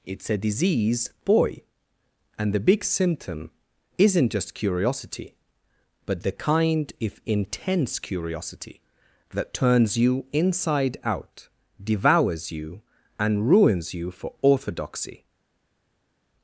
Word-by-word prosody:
It's 95 +3 -8
a 105 - +2
disease, 115 - 0
boy, - - +3 0.8
and 105 -1 -1
the 105 - +2
big 195 - +4
symptom 140 - -1 0.5
isn't 185 - +5
just 105 - -3
curiosity, 105 +7 -3 0.7
but 95 -2 -3
the 95 - 0
kind 160 +3 0
if 110 -3 -5
intense 115 - -1
curiosity 85 -4 -7 0.5
that - - -5
turns 120 -3 +3
you 125 +2 +2
inside 155 -5 +1
out, - - -5 0.3
devours 95 -5 +2
you 80 +5 -9 0.4
and 105 +1 +1
ruins 100 - +5
you 85 0 -5
for 90 +2 -10
orthodoxy." 140 -1 0
110 Hz, 105 wpm, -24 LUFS, 95-145 Hz, 0.8 s, isn't